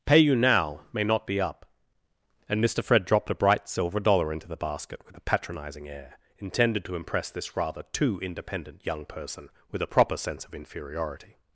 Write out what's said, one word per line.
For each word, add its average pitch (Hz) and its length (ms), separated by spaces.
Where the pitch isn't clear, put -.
Pay 151 140
you 147 160
now, 101 460
may 107 120
not 107 240
be 98 120
up;" 90 280
and 107 100
Mister 117 220
Fred 110 240
dropped 107 240
a 95 60
bright 101 340
silver 90 300
dollar 95 340
into 78 140
the 80 100
basket - 480
with - 100
a - 60
patronizing 73 680
air, 69 300
intended 107 460
to 92 100
impress 85 340
this - 260
rather 80 280
too 120 260
independent 82 640
young 78 220
person 78 440
with 95 80
a 85 80
proper 113 300
sense 78 260
of - 120
inferiority. 76 800